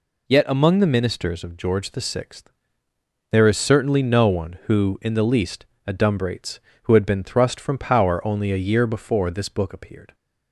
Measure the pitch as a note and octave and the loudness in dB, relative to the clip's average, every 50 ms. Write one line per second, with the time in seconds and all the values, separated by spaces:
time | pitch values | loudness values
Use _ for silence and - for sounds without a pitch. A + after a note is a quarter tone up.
0 | _ _ _ _ _ _ B2+ C#3+ C#3+ - C3+ C3+ D3 E3 F3+ G3+ G3+ E3 C3 A#2+ | _ _ _ _ _ _ 2 2 4 2 0 2 4 4 4 4 2 2 2 0
1 | A#2+ A#2 - - - F2 E2+ E2+ - F2 E2+ E2+ - F2+ F#2 G2 G2 - - - | 0 -2 -4 -4 -4 -6 -6 -6 -10 -14 -12 -6 -4 -2 -2 -2 -4 -6 -10 -8
2 | - - - - - _ - - _ _ _ _ _ _ _ _ _ _ _ _ | -8 -6 -8 -8 -10 _ -20 -20 _ _ _ _ _ _ _ _ _ _ _ _
3 | _ _ _ _ _ _ - A2 A2 G#2+ G#2 - - - C#3 D3 B2 C#3+ C#3 C#3 | _ _ _ _ _ _ 2 4 4 4 4 0 2 2 2 2 2 0 0 0
4 | C3+ B2 A#2 A#2+ A#2 G#2 F#2 E2+ E2 E2+ F2+ - - - A2 G#2 G2+ G2 F#2+ - | 0 2 2 4 4 4 2 0 -4 -8 -14 -12 -2 0 0 2 2 0 -2 -4
5 | - A2+ A2 A2 G#2+ A2+ C3+ A#2+ F2 - - - - _ _ _ _ - G2 F#2 | -6 -4 -2 0 0 2 0 0 0 -2 -8 -16 -18 _ _ _ _ -10 -2 0
6 | G#2+ G#2+ G#2 F#2+ F#2 F2+ F#2+ - _ - - - _ _ _ _ _ - A2+ G#2+ | 2 2 2 0 -4 -6 -6 -8 _ -14 -14 -14 _ _ _ _ _ 4 4 4
7 | G2+ - G2+ G2 F#2 - - B2 B2 A#2+ - - - - C#3 B2+ - - B2+ A#2 | 4 2 -4 -4 -4 -2 0 0 0 0 -2 -8 -6 -6 -6 -6 -2 0 2 2
8 | G2 F2+ F2 F2 - G#2+ G#2 G#2 G2+ G2+ G2 F#2+ F#2 G2 A2 A#2 A#2+ A2+ A2+ G#2+ | 2 2 0 -2 -2 -4 -4 -2 -2 -2 -2 -2 -2 0 0 0 0 0 -4 -8
9 | - - A#2+ G#2 F#2 F2 E2+ G2+ G2 - _ A2+ G2 - - - - - - - | -4 -2 -2 0 0 -2 -4 -6 -8 -6 _ -4 -4 -4 -6 -18 -18 -20 -20 -20
10 | - - _ _ _ _ _ _ _ _ | -20 -20 _ _ _ _ _ _ _ _